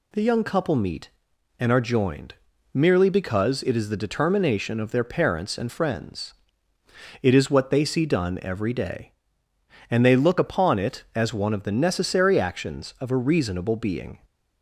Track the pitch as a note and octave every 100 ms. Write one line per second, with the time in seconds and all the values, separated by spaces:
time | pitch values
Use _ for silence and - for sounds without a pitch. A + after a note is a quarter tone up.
0 | _ G#3+ A3 A#3 A3 F#3+ F3+ C#3+ F#2+ D#2+
1 | - _ _ _ _ _ A#2+ B2 A#2 A#2+
2 | F#2+ D2 D2 - _ _ _ C3 E3 F#3
3 | G3 G3 - G#2+ G#2 C3+ C3+ A#2 G#2 G2+
4 | G#2 - D#3 G3+ E3+ G2+ - A2 G#2+ B2
5 | A#2 - D3+ E2 G2 - A#2+ - D#3+ F#2+
6 | - - - _ _ _ _ _ _ -
7 | - - C3 C3 C3+ C#3 C3 C#3 D3+ E3
8 | D#3 A2+ F2 F2+ - F#2 G#2+ C3 G2 -
9 | - _ _ _ _ _ _ - - A#2+
10 | B2 B2+ D#3 F3+ - - F#3 A2 G#2 -
11 | - A2+ A2+ G#2+ G#2 G#2+ G2+ G#2 E3+ F3+
12 | F3 F#3 F#3 F3 F2+ - G#2 C#2 - -
13 | B2 C3 B2 E3+ A#2 F2+ F2+ A#2 A2 D2+
14 | - - _ _ _ _